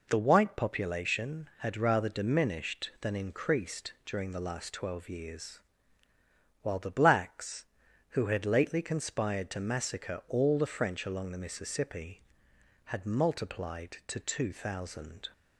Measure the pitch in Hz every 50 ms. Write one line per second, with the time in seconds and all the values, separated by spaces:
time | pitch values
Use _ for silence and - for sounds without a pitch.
0 | _ - 117 110 107 127 160 196 214 196 - - 120 107 - - 101 87 87 87
1 | 90 - - - 110 135 156 160 156 - - - - 113 101 107 110 117 113 113
2 | 107 107 - - 101 110 139 165 156 110 85 80 - - - - - - - _
3 | - 110 101 98 98 95 - - - - 156 127 90 - - - _ - - _
4 | _ - - 104 95 92 92 90 90 90 85 82 - - - - - 95 90 87
5 | 87 - 92 85 82 82 82 80 - - - - _ _ _ _ _ _ _ _
6 | _ _ _ _ _ _ _ _ _ _ _ _ - 107 98 95 - 98 90 -
7 | 147 165 139 101 87 - _ - - - - - - _ _ _ _ _ _ _
8 | _ _ - 135 117 98 107 101 95 104 107 127 151 - - 165 170 - 160 156
9 | - - - - 107 104 101 98 92 - - 101 98 107 123 127 - - - -
10 | - - 90 90 - - - 120 135 147 147 147 151 - - - 127 95 90 -
11 | - 98 95 95 95 92 90 90 90 85 - - - - - - 139 - - 92
12 | 80 87 95 - _ _ _ _ _ _ _ _ - _ _ _ _ - - 101
13 | 92 104 104 127 160 170 147 - 110 92 - - 92 82 82 85 87 87 - -
14 | _ - - 101 - - - - 135 98 - - - 107 98 92 90 90 - 80
15 | 76 78 80 101 - - - _ _ _ _